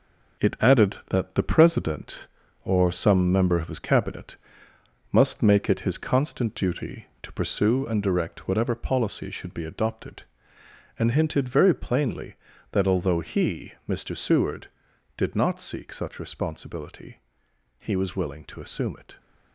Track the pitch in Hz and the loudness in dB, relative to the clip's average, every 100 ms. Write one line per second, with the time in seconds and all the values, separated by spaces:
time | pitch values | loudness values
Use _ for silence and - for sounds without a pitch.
0 | _ _ _ _ 104 - 120 131 101 - | _ _ _ _ -2 2 4 6 4 2
1 | - 92 87 - - - 170 - - 76 | -2 -2 0 -2 2 6 6 6 -4 -6
2 | - - - _ _ _ - 92 90 - | -8 -14 -14 _ _ _ 0 2 2 4
3 | 110 95 90 95 92 87 82 82 - 131 | 4 4 4 2 4 2 -2 -8 0 0
4 | 107 - - - _ - - _ _ _ | 0 -10 -14 -20 _ -20 -20 _ _ _
5 | _ 107 139 - 107 101 - 95 101 87 | _ 4 4 4 4 4 2 0 0 -4
6 | - 127 151 - 113 - 92 85 85 107 | 0 0 0 -2 -4 0 -2 -2 -8 -10
7 | - _ - - 87 - 104 131 131 110 | -16 _ -14 -6 -4 2 2 2 0 0
8 | 101 90 82 - - 98 98 113 - 131 | 2 0 -2 -6 -2 -2 0 -2 -2 0
9 | 107 - - - 92 90 80 - 113 - | 0 -4 -10 -10 -10 -8 -8 -2 -4 -4
10 | - - - _ _ _ - - _ - | -16 -16 -20 _ _ _ -20 -20 _ -2
11 | 117 131 160 147 127 139 185 143 - 127 | 2 2 2 0 2 4 4 2 0 0
12 | 139 85 58 - _ - _ 104 95 92 | 0 -4 -10 -14 _ -20 _ 0 2 2
13 | 92 85 82 202 151 80 - - - 92 | 2 0 0 0 0 -2 -12 -16 -6 -6
14 | - 85 - 160 82 82 - _ _ _ | -4 -6 0 2 2 -4 -14 _ _ _
15 | _ - 95 107 143 180 - 113 - - | _ -4 -2 0 -2 -2 -6 -8 -10 -8
16 | 85 - 80 - 87 78 - 85 76 - | -8 -8 -12 -4 -6 -6 -10 -10 -10 -14
17 | - - _ _ _ _ _ _ - 95 | -18 -18 _ _ _ _ _ _ -4 -2
18 | 95 95 78 73 76 - - - 120 - | -2 -2 -4 -6 -14 -12 -8 -4 -4 -6
19 | - - _ _ _ | -16 -20 _ _ _